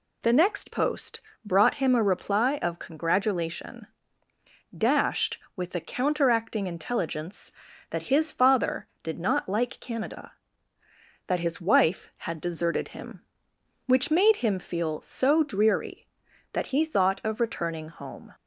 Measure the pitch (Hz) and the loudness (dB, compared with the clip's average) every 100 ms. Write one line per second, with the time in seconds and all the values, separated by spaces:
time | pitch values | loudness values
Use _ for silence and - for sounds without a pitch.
0 | _ _ 233 240 403 - - - 165 - | _ _ 2 4 4 0 -6 0 0 0
1 | - - - _ 202 185 226 - 262 247 | -8 -12 -20 _ 0 4 4 2 2 4
2 | 202 180 - 202 247 294 175 170 - 165 | 2 0 0 0 0 0 -4 -4 -12 -6
3 | 165 185 214 180 165 - - - - _ | 0 2 2 -2 -2 -6 -10 -12 -16 _
4 | _ _ _ _ _ _ _ 160 220 294 | _ _ _ _ _ _ _ 0 2 2
5 | 135 - - - - - 175 170 - - | 0 -2 -4 -6 -12 -6 -4 -4 -6 -2
6 | 277 302 269 226 220 214 190 170 - 240 | -2 2 2 2 0 -4 -4 -6 -2 -2
7 | 160 156 160 - - - - - _ 165 | -2 -4 -6 -6 -8 -14 -20 -20 _ -6
8 | - 285 311 - 262 269 170 - - _ | 2 2 2 4 4 4 0 -4 -10 _
9 | - 160 180 277 - 208 247 - - 233 | -6 -4 -2 -2 0 -2 -2 -6 -8 -6
10 | 180 - - _ _ _ _ _ _ _ | -6 -8 -14 _ _ _ _ _ _ _
11 | _ _ - 180 170 165 170 262 165 - | _ _ -4 -2 -2 -2 2 4 4 0
12 | - _ - 165 175 170 170 151 147 - | -16 _ -8 -4 -4 0 -2 -2 -6 -10
13 | - 175 _ _ _ _ _ _ - 254 | -10 -14 _ _ _ _ _ _ 0 2
14 | - 320 415 415 220 190 - 170 160 151 | 2 4 4 4 0 -2 -4 -2 -2 -4
15 | - - 262 320 294 190 214 185 - - | -8 0 2 4 2 2 2 2 -4 -12
16 | _ _ _ _ _ - - 269 311 202 | _ _ _ _ _ -6 -2 0 2 2
17 | 185 196 214 220 226 - 170 160 156 - | 2 2 -4 0 -2 0 -4 -4 -8 -10
18 | 139 98 82 - | -10 -10 -14 -20